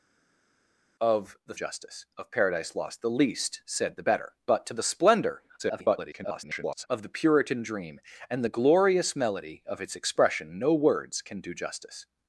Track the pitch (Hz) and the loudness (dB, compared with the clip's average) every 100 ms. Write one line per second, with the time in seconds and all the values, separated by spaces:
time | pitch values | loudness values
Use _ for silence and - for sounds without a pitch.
0 | _ _ _ _ _ _ _ _ _ _ | _ _ _ _ _ _ _ _ _ _
1 | 117 107 95 - - 107 85 - - - | 2 2 0 -18 -14 -8 -8 -8 -14 -18
2 | - - 95 123 98 85 80 90 78 - | -18 -16 -6 0 2 2 -4 -6 -8 -6
3 | 117 123 135 80 - - - - 92 - | -4 2 2 2 -8 -8 -8 -4 -4 -2
4 | 90 104 - _ - 107 - 117 - - | 0 0 -2 _ 0 0 0 -4 -4 4
5 | 180 220 95 71 _ _ 107 107 - 98 | 6 6 2 -4 _ _ -4 0 0 0
6 | 76 - 90 80 76 - 78 67 - 120 | -4 -10 -8 -8 -8 -6 -6 -6 -6 -6
7 | 101 - 160 151 123 127 110 107 82 73 | -6 0 4 4 2 -4 -4 -6 -8 -14
8 | - - - 127 117 117 135 175 196 180 | -20 -20 -8 -2 -2 2 6 6 6 4
9 | 165 143 117 95 76 - - 95 95 87 | 0 -2 -2 -2 -8 -14 -10 -8 -8 -6
10 | - - 123 - 78 87 135 165 147 90 | -4 2 2 2 -8 -2 0 4 4 2
11 | 65 - - 98 90 85 76 - - - | -4 -12 -10 -12 -10 -6 -8 -8 -16 -20
12 | - _ | -20 _